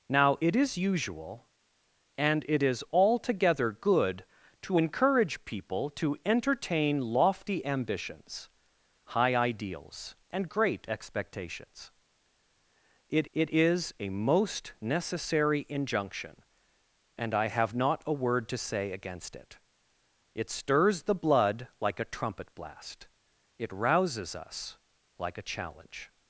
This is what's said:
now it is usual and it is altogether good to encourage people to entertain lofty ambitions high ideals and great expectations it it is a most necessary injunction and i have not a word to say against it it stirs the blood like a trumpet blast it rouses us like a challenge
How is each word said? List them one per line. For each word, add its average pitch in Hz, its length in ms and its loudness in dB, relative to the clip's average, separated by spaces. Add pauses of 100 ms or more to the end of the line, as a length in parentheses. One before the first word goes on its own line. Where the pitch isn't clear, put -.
now 139 300 6
it 160 160 2
is 143 220 2
usual 120 680 -4 (720)
and 151 320 0
it 147 140 2
is 127 280 2
altogether 185 800 4
good 107 540 2 (360)
to 185 160 0
encourage 214 680 2
people 107 440 -4
to - 360 -2
entertain 175 760 0
lofty 156 640 0
ambitions 107 840 -6 (560)
high 123 280 2
ideals 107 840 -4 (140)
and 185 180 -4
great 196 400 -2
expectations - 1040 -8 (1160)
it 151 240 2
it 156 200 2
is 165 460 2
a 101 100 -4
most 131 720 0
necessary 151 880 -2
injunction 110 680 -4 (800)
and 113 200 -4
i 107 140 2
have 113 260 0
not 131 320 0
a 156 60 -2
word 123 360 0
to 127 80 -6
say 101 340 -4
against 92 440 -10
it - 240 -20 (720)
it 110 160 -4
stirs 165 540 2
the 208 120 0
blood 123 520 4 (120)
like 104 200 -2
a 117 60 -2
trumpet - 500 -6
blast - 520 -14 (520)
it 117 120 -6
rouses 117 640 0
us - 440 -12 (400)
like 87 180 -6
a 104 60 -10
challenge - 680 -10 (180)